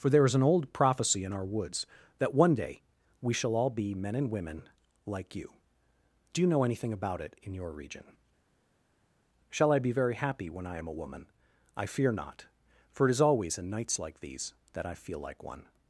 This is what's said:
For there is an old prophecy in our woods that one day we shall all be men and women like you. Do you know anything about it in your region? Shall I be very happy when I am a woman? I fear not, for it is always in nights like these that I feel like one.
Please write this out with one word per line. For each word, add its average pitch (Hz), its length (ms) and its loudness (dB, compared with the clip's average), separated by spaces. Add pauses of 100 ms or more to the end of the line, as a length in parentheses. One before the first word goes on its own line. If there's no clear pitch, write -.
For 143 80 2
there 143 160 8
is 127 80 4
an 135 80 4
old 151 320 4
prophecy 127 500 2
in 95 100 -6
our 98 120 -4
woods 98 400 -4 (320)
that 135 160 0
one 160 220 8
day 71 260 -6 (400)
we 120 140 0
shall 113 200 0
all 123 140 2
be 107 240 -2
men 98 220 -4
and 131 160 -2
women 82 360 -6 (380)
like 95 300 -8
you. - 180 -10 (800)
Do 170 80 2
you 180 60 4
know 151 160 4
anything 120 280 -2
about 95 300 -4
it 76 220 -12
in 98 100 -10
your 90 180 -8
region? - 460 -14 (1300)
Shall 151 240 2
I 143 60 4
be 123 140 0
very 120 240 0
happy 131 340 -4
when 90 160 -10
I 90 120 -8
am 82 100 -8
a 78 100 -8
woman? 76 300 -12 (480)
I 101 100 -4
fear 135 260 0
not, 76 340 -8 (440)
for 139 180 2
it 127 40 4
is 123 100 2
always 113 380 2
in 90 100 -8
nights 110 300 -4
like 80 220 -8
these 67 320 -10 (180)
that 82 160 -6
I 85 80 -8
feel 80 240 -10
like 69 240 -12
one. 69 240 -14 (240)